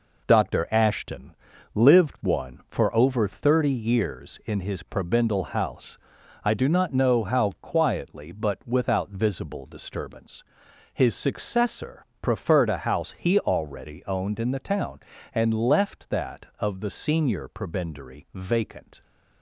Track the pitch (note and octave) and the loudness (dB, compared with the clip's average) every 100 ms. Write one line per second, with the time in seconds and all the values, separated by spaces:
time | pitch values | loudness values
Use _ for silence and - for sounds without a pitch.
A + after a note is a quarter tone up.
0 | _ _ - A2+ G#2 F2 E2 A2+ A2 - | _ _ 4 4 4 -2 0 2 2 0
1 | - D2+ C#2+ - _ - - G#2+ A#2+ F3+ | -8 -12 -12 -20 _ -20 -8 4 8 8
2 | E3 - F#2+ D2+ C2 B1+ _ - G#2+ A2+ | 4 -2 0 0 -2 -14 _ -2 2 4
3 | C3+ B2+ G#2 - D3 D#3+ D3 B2+ A2 A#2+ | 2 2 -2 0 2 2 2 0 2 2
4 | E2+ B1+ - - - G#2 F#2 F#2+ - G#2 | 0 -6 -12 -10 -4 -4 -2 -4 -4 -4
5 | F2 A#2 A#2 G2+ E2 A2 E2+ - - - | 0 2 2 0 -2 -2 -4 -6 -18 -20
6 | _ - - - G#2 A2 C3 F3+ F3+ C3 | _ -20 -20 -6 -2 0 2 2 0 2
7 | C3 A#2+ G2+ B2+ G#2+ - - D#3+ D3+ F2+ | 2 2 2 0 0 -2 -2 0 2 0
8 | C#2 D2+ D2+ G#2 G#2+ G2 B2 B2+ B2 G2 | -6 -12 -14 -4 -4 -4 -2 0 2 0
9 | E2 G2 G#2+ - D#2 D2 C2+ B1+ - E2+ | 0 0 0 0 -8 -8 -12 -14 -8 -8
10 | C#2 C#2 - - _ _ - - _ - | -8 -12 -20 -20 _ _ -20 -20 _ 2
11 | B2+ - C#3+ - - A#3+ A#3+ - B1+ - | 2 2 -4 -4 -4 0 0 -4 -12 -14
12 | _ _ - A2+ - D3+ A2 F#2 A#2 F#2+ | _ _ -4 -2 2 4 4 0 -2 -2
13 | D#2+ - E3+ G3 - F2+ D#2 C2+ C#2+ D#2 | -4 -4 0 0 2 -2 -2 -10 -12 -12
14 | - F#2+ G2 G#2 A#2 C3 - G3+ F2 C#2 | -4 -2 -2 -2 -4 -4 -4 -2 -2 -8
15 | - - - A#2 A2+ A2 A#2 D#3+ G3+ - | -20 -20 -6 0 0 2 2 2 0 -6
16 | - G2+ C#2 C#2 - _ G#2 F#2+ G2+ - | -4 -4 -4 -10 -18 _ -4 -2 -6 -4
17 | - D#3+ D3 F2+ C2+ - F#2 F#2 E2+ D2+ | -2 0 2 0 -4 -8 -6 -4 -4 -8
18 | C2 C2+ _ F#2+ F#2 A#2 A2+ - _ - | -14 -16 _ -12 -2 -2 -2 -10 _ -20
19 | _ _ _ _ | _ _ _ _